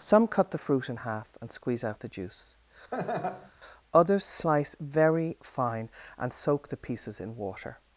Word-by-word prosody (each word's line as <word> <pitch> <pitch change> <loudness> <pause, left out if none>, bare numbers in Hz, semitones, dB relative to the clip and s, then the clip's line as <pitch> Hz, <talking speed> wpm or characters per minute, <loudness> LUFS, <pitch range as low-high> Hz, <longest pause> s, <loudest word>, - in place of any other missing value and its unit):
Some 215 +2 +8
cut 195 -3 +2
the 165 - -4
fruit 140 -5 0
in 125 - -4
half 110 -1 -7
and 115 - -12
squeeze 125 -1 -1
out 110 -1 -5
the - - -9
juice; 95 -2 -10 1.4
others 190 +4 +7
slice 150 -3 +2
very 160 +2 +3
fine 115 -4 -3 0.3
and 125 -1 -4
soak 145 -1 +1
the - - -6
pieces 110 -4 -5
in 115 +1 -9
water. 100 -2 -8
130 Hz, 160 wpm, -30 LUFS, 115-160 Hz, 1.4 s, Some